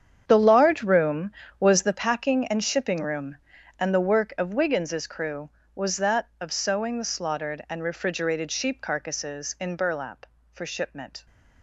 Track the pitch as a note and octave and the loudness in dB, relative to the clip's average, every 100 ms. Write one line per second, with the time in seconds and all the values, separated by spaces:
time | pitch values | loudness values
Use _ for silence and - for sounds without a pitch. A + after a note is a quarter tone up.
0 | _ _ - A3 G#3+ A3+ D#4 D#4 G3+ F#3 | _ _ 4 6 8 8 6 4 2 4
1 | D#3 D3+ G3 - - _ G3 F#3 G#3 G3 | 4 -2 -6 -12 -20 _ 4 4 2 -2
2 | A3 A#3 C#4 C4 B3 G#3+ G3+ C#4 C4 F3 | -2 0 0 0 0 -2 0 -2 -2 -4
3 | D3 D3 C#3 C#3+ _ - - - F#3 F#3+ | -2 -4 -6 -12 _ -20 -20 -4 2 2
4 | F#3 A3 G#3+ - F3+ G#3+ D#4+ A3+ D#3+ E3 | 4 2 2 -4 -4 0 0 0 -2 -6
5 | - - D#3+ D3 D3+ _ _ - G3 F#3 | -8 -6 -6 -6 -12 _ _ -6 -4 0
6 | G3 A3+ - _ E3+ - - G3 A3+ A#3+ | 0 0 -2 _ -8 -4 -2 -2 -2 -4
7 | A3 - E3+ D3+ D3+ D3+ - E3 E3 E3+ | -6 -4 -4 -4 -4 -8 -10 -6 -6 -2
8 | F#3+ F3 E3 D#3+ D#3 - C4 C4+ - D3 | -4 -2 -2 -2 -4 -4 -4 -4 -6 -6
9 | D#3 D3 D3+ C#3+ D3 - F3+ F3 F3+ D#3 | -4 -8 -8 -8 -10 -8 -6 -2 -2 -2
10 | B2+ - - _ _ - E3+ - E3+ C#3+ | -6 -12 -20 _ _ -12 -10 -6 -6 -8
11 | B2 - _ _ _ _ | -16 -16 _ _ _ _